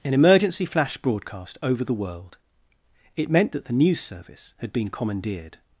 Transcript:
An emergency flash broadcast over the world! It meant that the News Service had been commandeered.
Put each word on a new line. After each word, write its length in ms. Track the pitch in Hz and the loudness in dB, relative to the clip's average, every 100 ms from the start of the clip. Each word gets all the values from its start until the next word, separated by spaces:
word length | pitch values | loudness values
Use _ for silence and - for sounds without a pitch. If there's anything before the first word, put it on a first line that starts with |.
An 120 | 143 | 2
emergency 500 | 131 160 190 196 - | 4 8 8 4 -2
flash 320 | 180 165 143 - | -4 -2 -2 -2
broadcast 640 | 135 107 - 98 90 - | -2 -2 -6 -12 -14 -6
over 220 | 139 120 | -2 -2
the 100 | 127 | -2
world! 460 | 110 95 85 90 - _ _ _ _ _ _ _ | -2 -4 -8 -16 -20 _ _ _ _ _ _ _
It 140 | - - | -6 2
meant 220 | 165 156 | 2 2
that 140 | - | -4
the 80 | - | -2
News 260 | 123 170 170 | 2 4 2
Service 560 | - 90 - - - _ | -6 -14 -16 -20 -20 _
had 160 | 110 | -6
been 160 | 120 104 | -4 -4
commandeered. 720 | - 110 101 104 92 80 - _ _ | -4 -4 -4 -6 -8 -10 -20 _ _